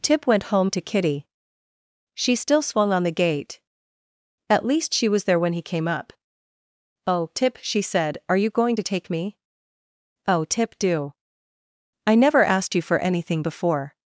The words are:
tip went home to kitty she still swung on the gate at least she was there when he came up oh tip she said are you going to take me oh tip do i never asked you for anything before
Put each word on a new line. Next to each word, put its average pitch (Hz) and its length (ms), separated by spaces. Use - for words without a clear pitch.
tip 302 240
went 214 200
home 190 260
to 185 100
kitty 151 460
she - 200
still 294 280
swung 208 280
on 180 120
the 175 80
gate 160 480
at - 160
least 302 280
she - 140
was 202 180
there 175 140
when 170 140
he 170 80
came 165 260
up 165 240
oh 175 300
tip 254 260
she - 220
said 156 340
are 185 100
you 208 120
going 233 280
to 202 80
take 180 280
me 175 260
oh 170 200
tip 226 340
do 160 360
i 220 80
never 262 300
asked 190 300
you 175 60
for 165 180
anything 170 440
before 156 520